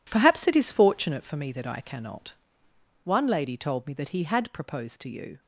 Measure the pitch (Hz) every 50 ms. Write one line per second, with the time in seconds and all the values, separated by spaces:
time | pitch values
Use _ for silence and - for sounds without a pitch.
0 | _ - - 220 233 320 330 - - 349 302 311 247 - - - 208 196 - -
1 | - 175 143 127 - - - 147 143 135 123 127 123 123 117 131 - - 135 123
2 | 113 110 101 - _ - - _ _ _ _ _ _ _ _ _ _ _ _ _
3 | _ 175 185 233 294 262 214 160 143 127 123 - - 151 135 127 120 147 139 -
4 | 143 - - 180 170 151 214 240 233 240 - - - - - 131 117 120 - -
5 | - 131 123 - - - 78 - _